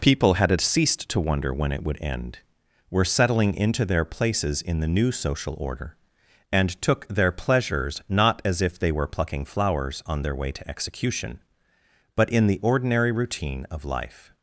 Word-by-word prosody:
People 135 -9 +6
had 95 0 +4
ceased 160 -2 +3
to 105 - +1
wonder 70 -5 -1
when 70 0 -2
it 70 - -6
would 75 0 -5
end, - - -7 0.5
were 95 +1 +2
settling 110 +1 +4
into 115 +5 +1
their 85 -6 +1
places 80 - -1
in 85 -3 -3
the 80 - -1
new 110 +10 +2
social 70 -11 -4
order, 65 -2 -8 0.5
and 95 -1 +2
took 140 - +1
their 100 -3 +2
pleasures 85 - 0
not 105 +4 +4
as 95 -2 0
if 90 0 -1
they 85 -4 +1
were 75 -2 -2
plucking 70 +1 -4
flowers 80 -10 -2
on 75 -3 -4
their 70 -3 -3
way 70 -1 -5
to - - -14
execution, - - -4 0.7
but 110 +1 +3
in 115 -2 +4
the 100 -1 +1
ordinary 120 0 +3
routine 85 - -4
of 75 -2 -9
life. 65 -3 -8
90 Hz, 175 wpm, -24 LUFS, 75-110 Hz, 0.7 s, People